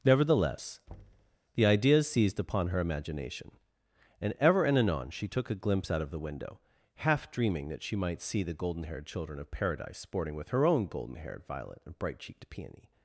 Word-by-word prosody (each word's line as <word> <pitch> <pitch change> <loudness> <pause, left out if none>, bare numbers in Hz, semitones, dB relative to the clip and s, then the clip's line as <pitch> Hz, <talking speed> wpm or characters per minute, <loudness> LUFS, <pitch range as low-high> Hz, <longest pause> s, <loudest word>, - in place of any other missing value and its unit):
Nevertheless, 135 - +4 0.8
the 110 -3 +5
ideas 140 +9 +6
seized 110 -9 +2
upon 95 -4 -1
her 90 +1 -1
imagination; 75 -3 -5 0.7
and 105 +1 -1
ever 175 +6 +7
and 140 -1 +5
anon, 80 - +1
she 105 - -5
took 125 +4 -3
a 110 - -1
glimpse 95 -2 -1
out 80 -2 0
of 75 - -9
the 80 - -6
window, 75 -3 -9 0.4
half 155 -1 +1
dreaming 90 -12 -1
that 80 - -8
she - - -4
might 90 -4 -3
see 105 -3 -2
the 85 -1 -5
golden 85 +1 -4
haired 80 -1 -10
children 80 -5 -7
of 70 - -12
paradise - - -4
sporting 75 -2 -5
with 75 - -9
her 130 +3 +2
own 155 -9 +5
golden 85 - -8
haired - - -11
Violet - - -9
and - - -15
bright - - -5
cheeked - - -15
Peony. - - -14
95 Hz, 195 wpm, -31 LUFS, 80-125 Hz, 0.8 s, ever